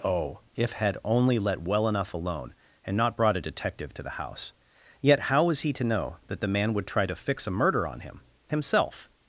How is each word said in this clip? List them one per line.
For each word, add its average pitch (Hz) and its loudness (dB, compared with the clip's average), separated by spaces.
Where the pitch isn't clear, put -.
Oh, 87 0
if 113 0
had 101 0
only 123 4
let 98 0
well 101 2
enough 104 0
alone 82 -4
and 98 0
not 117 2
brought 107 4
a 87 0
detective 78 -6
to - -12
the 65 -10
house. - -10
Yet 139 6
how 143 2
was 170 0
he 151 0
to 131 -2
know 92 0
that - -6
the 104 0
man 104 2
would 101 0
try 101 2
to 90 -4
fix - -4
a 104 -4
murder 117 0
on 62 -8
him, - -14
himself? - -2